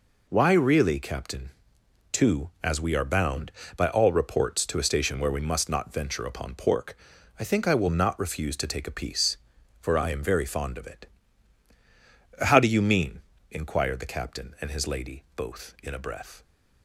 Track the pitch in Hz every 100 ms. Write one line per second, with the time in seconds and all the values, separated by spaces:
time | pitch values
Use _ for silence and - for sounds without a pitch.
0 | _ _ _ 98 151 185 131 156 98 71
1 | - 71 - 67 65 _ _ _ _ _
2 | _ - 131 76 78 _ 82 78 82 73
3 | 69 92 80 67 78 - - - 87 -
4 | 110 85 76 - 67 - - 87 - 78
5 | 71 67 71 71 76 82 - 76 - -
6 | 73 - 58 - - 62 - - - -
7 | - - - - 113 208 180 139 92 85
8 | 92 - 92 - 76 67 - - - -
9 | - - - - _ _ _ _ - 80
10 | 80 71 78 90 65 78 69 62 - -
11 | - _ _ _ _ _ _ _ _ _
12 | _ _ _ - - 139 117 110 104 101
13 | 69 - _ _ _ 78 78 78 67 65
14 | - - 62 - 60 - 73 73 64 67
15 | 64 67 _ - 60 - - - - 67
16 | 64 52 - - _ _ _ _